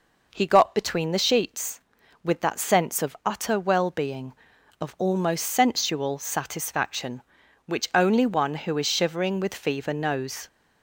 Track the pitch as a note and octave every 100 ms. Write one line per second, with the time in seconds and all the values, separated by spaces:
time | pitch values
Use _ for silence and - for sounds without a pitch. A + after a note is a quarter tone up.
0 | _ _ _ - F#3+ G3 - - - F3
1 | D#3+ F#3 - B3 F3+ - - - _ _
2 | _ _ E3 E3 E3+ - - F#3+ E3 -
3 | D3+ - G3+ G#3+ - G#3 F#3 F#3 F3+ E3+
4 | C#3+ C3+ C3 _ _ _ _ _ D3+ -
5 | F#3 F#3 F3 E3 - - B3+ - - D3+
6 | C#3 C#3 - D#3+ C3+ E3 - D3 - -
7 | B2+ B2 _ _ _ _ - F3 - F#3
8 | F#3 A3+ B3+ E3+ C#3 D3+ - D3+ C#3+ -
9 | E3+ E3 F#3 F#3+ F#3+ - D3+ C#3 C#3 D3
10 | D3+ C#3 C3 - - _ _ _